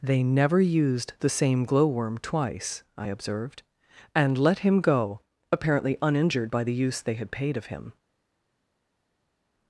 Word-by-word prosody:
They 135 -1 +2
never 140 +7 +4
used 150 -10 +2
the 145 - +1
same 130 -3 +1
glowworm 120 -4 +1
twice, 140 -2 -4
I 105 - -8
observed; 105 +5 -7 0.5
and 140 -5 +3
let 160 +8 +4
him 195 -1 +4
go, 115 - +1 0.3
apparently 145 -5 +1
uninjured 145 -6 +1
by 120 0 -1
the 120 0 -2
use 130 0 -2
they 120 - -3
had 110 -2 -9
paid 140 +2 -3
of 115 - -6
him. - - -12
135 Hz, 140 wpm, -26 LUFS, 120-150 Hz, 0.5 s, never